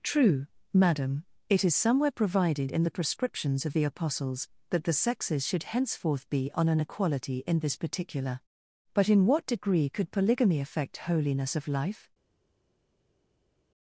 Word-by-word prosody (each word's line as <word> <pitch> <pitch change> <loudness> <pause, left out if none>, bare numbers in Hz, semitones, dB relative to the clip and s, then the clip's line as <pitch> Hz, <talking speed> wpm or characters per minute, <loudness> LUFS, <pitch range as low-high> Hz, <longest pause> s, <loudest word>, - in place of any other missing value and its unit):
"True, 195 - +3 0.3
madam, 150 -6 +3 0.2
it 200 -2 +3
is 175 -5 +4
somewhere 270 +6 +4
provided 175 - 0
in 165 - +1
the 170 - 0
prescriptions 155 - -2
of 155 - -4
the 155 - +2
apostles, 140 -4 -3 0.2
that 175 -3 0
the 165 - +1
sexes 155 - 0
should 175 +1 -1
henceforth 170 - -2
be 140 -1 -2
on 165 0 +2
an 160 -1 +2
equality 145 - -2
in 165 -2 +1
this 150 -3 -1
particular. 140 -7 -5 0.5
But 200 0 +3
in 200 -3 +7
what 285 - +3
degree 190 - +1
could 180 +4 -4
polygamy 200 - +3
affect 140 0 -5
holiness 145 -5 -1
of 155 0 -4
life? 145 +9 -4
165 Hz, 150 wpm, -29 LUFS, 140-195 Hz, 0.5 s, in